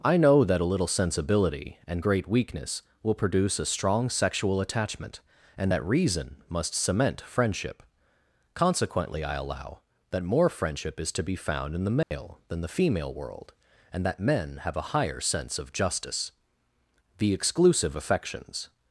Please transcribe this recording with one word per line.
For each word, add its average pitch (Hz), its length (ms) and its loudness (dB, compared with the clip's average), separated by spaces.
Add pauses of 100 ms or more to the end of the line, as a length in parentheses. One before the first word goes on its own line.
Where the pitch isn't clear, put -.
I 160 140 4
know 143 260 8
that 90 180 4
a 85 40 4
little 90 220 2
sensibility 87 960 0
and 87 160 -2
great 98 260 2
weakness 98 580 -2 (200)
will 107 120 2
produce 95 440 2
a 76 60 -2
strong 107 420 0
sexual 95 540 0
attachment, - 580 -6 (380)
and 95 160 2
that 80 120 2
reason 85 540 0 (120)
must 82 260 -4
cement 101 460 0
friendship; - 600 -2 (720)
consequently 104 680 0
I 71 100 -4
allow, 69 460 -8 (320)
that 92 120 -2
more 135 280 2
friendship 78 480 -6
is 80 140 -4
to 92 100 -2
be 92 120 -2
found 73 380 -4
in 87 100 -2
the 98 80 0
male 98 480 -4 (100)
than 85 120 -4
the 82 140 -6
female 92 360 2
world, 57 440 -12 (360)
and 92 140 -4
that 92 140 -2
men 92 460 -2
have 78 120 -4
a - 160 -6
higher 92 260 -2
sense - 380 -4
of 71 160 -10
justice. - 580 -4 (840)
The 104 160 2
exclusive 120 640 4
affections - 720 -4 (220)